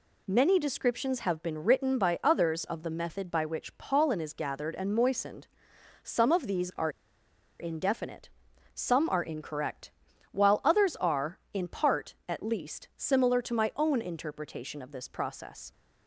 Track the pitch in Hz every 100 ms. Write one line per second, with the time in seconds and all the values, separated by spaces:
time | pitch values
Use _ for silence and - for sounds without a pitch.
0 | _ _ - 202 294 381 285 - 240 240
1 | 262 254 190 160 170 156 170 262 262 262
2 | 185 175 277 294 165 165 - 160 165 165
3 | 170 196 185 165 156 160 - _ - 277
4 | 311 190 156 - 147 139 151 - 190 214
5 | 254 254 - 101 - _ _ - - -
6 | - - 240 339 240 185 180 - 160 -
7 | _ _ _ _ _ - 170 160 185 233
8 | 135 110 - - _ _ _ - - 254
9 | 320 175 - 156 151 147 143 - - _
10 | _ _ _ - 202 208 277 359 392 -
11 | 175 143 147 185 _ 202 175 - 294 156
12 | - - - 170 226 220 151 - - _
13 | - 262 247 247 240 233 220 - 311 262
14 | 180 165 160 - 151 139 127 147 127 143
15 | - - 139 - - - - _ _ _